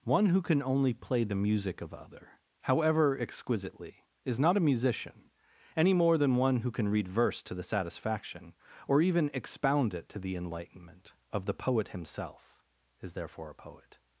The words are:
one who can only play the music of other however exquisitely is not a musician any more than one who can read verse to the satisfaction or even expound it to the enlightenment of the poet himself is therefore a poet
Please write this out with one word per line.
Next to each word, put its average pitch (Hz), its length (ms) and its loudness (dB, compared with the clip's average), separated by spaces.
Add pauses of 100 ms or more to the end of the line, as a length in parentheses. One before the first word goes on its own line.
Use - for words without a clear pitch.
one 170 240 4
who 180 140 4
can 147 220 0
only 135 320 2
play 120 280 -2
the 104 120 -2
music 101 440 0
of 82 140 -10
other - 460 -18 (220)
however 151 580 2
exquisitely 95 840 -6 (200)
is 120 140 -2
not 170 180 4
a - 20 2
musician 127 720 0 (460)
any 175 180 4
more 170 240 4
than 135 200 4
one 127 240 2
who 117 100 -2
can 110 160 0
read 104 200 2
verse 101 360 0
to - 100 -8
the 90 80 -6
satisfaction 95 960 -4 (320)
or 147 160 4
even 170 280 2
expound 135 600 0
it 85 160 -8
to - 80 -10
the 92 180 -4
enlightenment 87 800 -10 (180)
of 98 140 -4
the 101 80 -2
poet 120 360 0
himself - 760 -10 (360)
is 90 140 -10
therefore 82 380 -10
a - 40 -18
poet - 440 -20 (200)